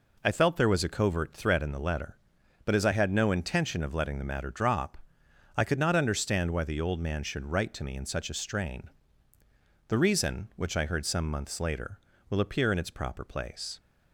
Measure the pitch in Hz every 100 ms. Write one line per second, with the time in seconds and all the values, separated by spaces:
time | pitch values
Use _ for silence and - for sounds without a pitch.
0 | _ _ 104 - 170 165 117 92 87 -
1 | 107 82 80 - 110 85 76 71 80 78
2 | - - _ _ _ _ - 104 101 104
3 | 98 101 110 90 - - 160 87 73 80
4 | 71 69 69 69 69 - 117 98 67 -
5 | - _ _ - - - 110 135 156 175
6 | 135 101 - 98 85 85 78 76 82 85
7 | 82 76 78 73 69 87 113 - 71 67
8 | 67 87 - - - 104 85 64 - _
9 | _ _ _ _ _ _ _ _ _ 113
10 | 190 202 73 65 101 - 90 85 76 82
11 | 76 90 80 71 71 - 85 69 62 -
12 | _ _ _ 101 101 - 120 90 82 -
13 | 64 60 - - 58 - - - _ _
14 | _